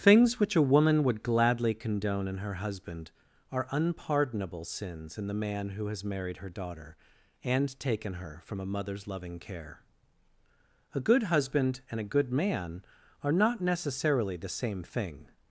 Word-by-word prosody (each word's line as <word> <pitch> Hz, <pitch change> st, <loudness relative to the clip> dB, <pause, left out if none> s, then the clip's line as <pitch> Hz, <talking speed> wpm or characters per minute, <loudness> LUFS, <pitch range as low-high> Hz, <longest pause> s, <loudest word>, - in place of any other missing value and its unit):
Things 230 Hz, +4 st, +9 dB
which 210 Hz, -1 st, +2 dB
a 160 Hz, -, +7 dB
woman 150 Hz, +2 st, +6 dB
would 120 Hz, -5 st, +1 dB
gladly 115 Hz, -1 st, +3 dB
condone 105 Hz, -3 st, -2 dB
in 95 Hz, 0 st, -5 dB
her 100 Hz, 0 st, -5 dB
husband 90 Hz, -5 st, -7 dB, 0.4 s
are 130 Hz, -1 st, -1 dB
unpardonable 140 Hz, -, -1 dB
sins 80 Hz, -4 st, -7 dB
in 105 Hz, -2 st, -5 dB
the 100 Hz, -, -4 dB
man 105 Hz, -1 st, -3 dB
who 105 Hz, +1 st, -5 dB
has 105 Hz, -2 st, -5 dB
married 95 Hz, -3 st, -4 dB
her 95 Hz, -, -9 dB
daughter, 85 Hz, -4 st, -9 dB, 0.5 s
and 130 Hz, +1 st, 0 dB
taken 110 Hz, -7 st, -2 dB
her 85 Hz, -2 st, -11 dB
from 100 Hz, -, -7 dB
a 95 Hz, -, -5 dB
mother's 100 Hz, 0 st, -5 dB
loving 90 Hz, -3 st, -7 dB
care. 85 Hz, -5 st, -11 dB, 1.1 s
A -, -, +1 dB
good 230 Hz, -, +5 dB
husband 135 Hz, -4 st, +2 dB
and 115 Hz, -, -3 dB
a -, -, -2 dB
good 130 Hz, +5 st, +1 dB
man 125 Hz, -, -1 dB, 0.4 s
are 145 Hz, -, +1 dB
not 215 Hz, +6 st, +4 dB
necessarily 145 Hz, -, +1 dB
the 95 Hz, +2 st, -8 dB
same 105 Hz, -3 st, -3 dB
thing. 90 Hz, -, -6 dB
105 Hz, 165 wpm, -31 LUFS, 95-140 Hz, 1.1 s, Things